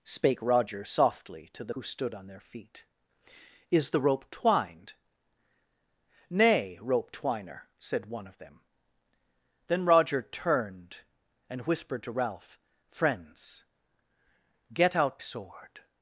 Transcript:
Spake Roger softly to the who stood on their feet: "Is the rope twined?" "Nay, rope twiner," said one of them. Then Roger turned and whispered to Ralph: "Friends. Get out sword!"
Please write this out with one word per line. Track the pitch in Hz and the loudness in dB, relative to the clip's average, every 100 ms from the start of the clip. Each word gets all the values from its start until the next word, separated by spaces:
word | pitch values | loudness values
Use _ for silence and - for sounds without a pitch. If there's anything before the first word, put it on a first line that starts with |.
Spake | - - 143 123 | 0 2 2 2
Roger | 117 123 107 101 | 2 2 2 -6
softly | 101 - 127 - - 82 76 | -2 4 4 2 -16 -16 -14
to | - | -12
the | 110 | -8
who | 127 | -6
stood | - - 127 | -8 -6 -6
on | 101 95 | -6 -14
their | 98 | -18
feet: | - 117 98 - _ _ _ _ - - - - _ | -16 -16 -14 -16 _ _ _ _ -20 -20 -20 -20 _
"Is | 170 143 | 2 4
the | 156 | 2
rope | 139 135 - | 2 0 -4
twined?" | - 233 185 92 80 - - _ _ _ _ _ _ _ _ _ _ _ _ _ | 0 2 2 0 -12 -20 -20 _ _ _ _ _ _ _ _ _ _ _ _ _
"Nay, | 180 226 180 98 90 | 4 4 4 0 -10
rope | 113 123 - | 0 0 0
twiner," | - 139 110 92 73 - _ | -6 -4 -4 -8 -16 -18 _
said | - 127 | -4 -4
one | 104 113 95 | -4 -12 -12
of | _ | _
them. | 76 71 _ _ _ _ _ _ _ _ _ _ - | -20 -20 _ _ _ _ _ _ _ _ _ _ -4
Then | 180 175 | -2 6
Roger | 165 156 139 | 6 6 -2
turned | - - 170 143 107 92 87 - _ _ _ _ _ | -4 -6 0 0 0 -10 -18 -20 _ _ _ _ _
and | 127 127 | -8 -2
whispered | 170 - 123 | -2 -2 -8
to | 123 | -6
Ralph: | 117 120 92 - - _ _ _ | -4 -4 -4 -18 -20 _ _ _
"Friends. | - 160 107 80 - - - _ _ _ _ _ _ _ _ _ _ _ | 0 0 0 -10 -6 -6 -6 _ _ _ _ _ _ _ _ _ _ _
Get | 113 180 | 0 2
out | 180 139 - | 4 0 -2
sword!" | - 120 92 - - - _ _ | -8 -8 -12 -18 -20 -20 _ _